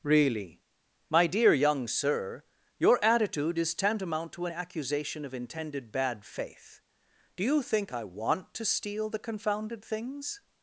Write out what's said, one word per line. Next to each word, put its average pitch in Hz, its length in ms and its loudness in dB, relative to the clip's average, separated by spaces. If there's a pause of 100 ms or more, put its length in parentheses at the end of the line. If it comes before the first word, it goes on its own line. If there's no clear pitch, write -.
"Really, 131 600 2 (480)
my 170 160 6
dear 202 260 6
young 143 340 4
sir, 120 560 -2 (360)
your 214 260 6
attitude 170 540 2
is 165 160 -2
tantamount 180 580 -2
to 175 140 -4
an 170 80 -2
accusation 151 720 -4
of 131 100 -8
intended 135 560 -6
bad 123 340 -2
faith. - 560 -10 (540)
Do 175 80 -6
you 277 200 2
think 208 300 -2
I 120 120 -4
want 113 500 -4
to 226 100 -8
steal 208 460 -4
the 214 80 -4
confounded 214 680 -4
things?" 254 560 -8 (220)